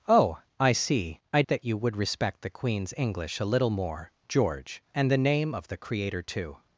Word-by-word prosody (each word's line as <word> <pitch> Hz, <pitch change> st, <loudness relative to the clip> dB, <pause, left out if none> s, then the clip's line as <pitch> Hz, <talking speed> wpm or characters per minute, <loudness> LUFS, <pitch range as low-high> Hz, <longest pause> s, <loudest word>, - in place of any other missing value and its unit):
"Oh, 225 Hz, 0 st, +6 dB, 0.2 s
I 135 Hz, -1 st, +7 dB
see. 110 Hz, -, +1 dB
I 150 Hz, -, +7 dB
that -, -, -1 dB
you 115 Hz, -3 st, -1 dB
would 120 Hz, 0 st, -1 dB
respect 105 Hz, -1 st, -1 dB
the -, -, -6 dB
Queen's 105 Hz, -7 st, -3 dB
English 100 Hz, -, -3 dB
a 105 Hz, -, -1 dB
little 125 Hz, +3 st, +3 dB
more, 85 Hz, -6 st, -4 dB, 0.2 s
George, 65 Hz, -2 st, 0 dB
and 140 Hz, -2 st, +2 dB
the 135 Hz, -, +5 dB
name 145 Hz, +3 st, +3 dB
of -, -, -7 dB
the -, -, -7 dB
Creator 100 Hz, -5 st, -4 dB
too. -, -, -7 dB
115 Hz, 195 wpm, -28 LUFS, 95-135 Hz, 0.2 s, I